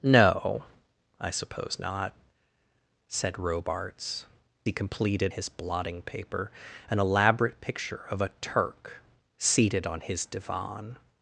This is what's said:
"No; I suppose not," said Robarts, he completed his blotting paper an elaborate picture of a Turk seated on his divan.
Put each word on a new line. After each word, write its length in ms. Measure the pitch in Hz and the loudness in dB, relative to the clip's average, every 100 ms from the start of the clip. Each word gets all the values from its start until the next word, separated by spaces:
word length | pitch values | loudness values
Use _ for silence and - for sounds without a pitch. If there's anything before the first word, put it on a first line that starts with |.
"No; 600 | 135 131 98 95 95 - - _ _ _ _ _ | 8 10 10 6 -2 -4 -8 _ _ _ _ _
I 100 | 87 | -8
suppose 480 | - - - - - | -6 -8 -8 -8 -6
not," 340 | - 95 98 - _ _ _ _ _ _ _ _ _ | -6 -6 -6 -10 _ _ _ _ _ _ _ _ _
said 300 | - 95 90 | -4 -4 -2
Robarts, 880 | 87 85 85 90 95 - - - - _ _ _ - | -2 -2 -2 -6 -8 -10 -10 -10 -12 _ _ _ -6
he 60 | |
completed 640 | - 98 - 107 101 98 | -4 -6 -2 0 2 -2
his 220 | - - | -4 -10
blotting 520 | - 87 87 87 87 | -10 -4 -4 -4 -8
paper 500 | - - - 92 101 - - - - | -10 -10 -6 -6 -8 -10 -18 -18 -2
an 100 | 101 | 2
elaborate 640 | 98 98 107 117 117 - | 4 6 6 6 0 0
picture 440 | - - - - - | -10 -8 -8 -10 -6
of 120 | 98 | -4
a 100 | 98 _ | -4 _
Turk 600 | - - 92 - - - _ _ _ _ | -2 0 0 -6 -18 -18 _ _ _ _
seated 480 | - - 107 98 | 0 4 4 2
on 160 | 87 78 | -4 -8
his 240 | - 90 | -6 -8
divan. 720 | - 98 - 92 95 104 107 127 _ _ | -6 -10 -6 -6 -6 -10 -12 -16 _ _